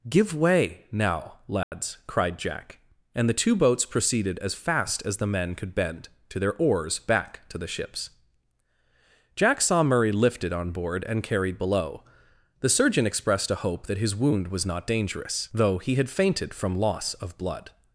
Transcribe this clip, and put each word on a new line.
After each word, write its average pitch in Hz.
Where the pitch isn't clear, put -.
"Give 180
way, 156
now, 98
lads," 95
cried 90
Jack, -
and 117
the 113
two 233
boats 131
proceeded 104
as 98
fast -
as 101
the 107
men 90
could 90
bend 85
to -
their 98
oars 95
back -
to -
the 85
ships. -
Jack 247
saw 170
Murray 120
lifted 104
on 87
board 87
and 110
carried 95
below 95
the 131
surgeon 208
expressed -
a 98
hope 87
that 101
his 101
wound 104
was 92
not 87
dangerous, -
though 104
he 131
had 131
fainted 190
from 92
loss 98
of -
blood. 87